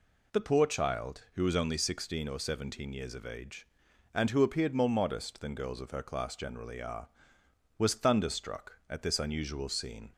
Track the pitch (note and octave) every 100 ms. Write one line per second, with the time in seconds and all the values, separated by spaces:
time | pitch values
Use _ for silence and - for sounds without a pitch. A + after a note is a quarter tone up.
0 | _ _ _ - - C#3 D3+ - C#2+ A#1+
1 | B1 - - - F2+ F2 E2 D#2 - F2
2 | - E2 D2 C2+ - D2 C#2 - C#2 C2+
3 | B1+ B1 A#1 A#1 C2 - - _ _ _
4 | _ - A2+ C3 C3 D#3 D#3 C3 B2 A2+
5 | F2+ B1 - - D2 C2+ C2 B1 C2 C#2
6 | - C#2 B1 - C2+ A#1+ A#1 A#1+ A#1+ A1+
7 | - _ - _ _ _ _ _ A2 -
8 | B2+ A#2 D#2+ - - G1+ - - _ D#2
9 | E2+ - D2+ D#2 C#2+ C#2+ C2+ - C2 A1
10 | A1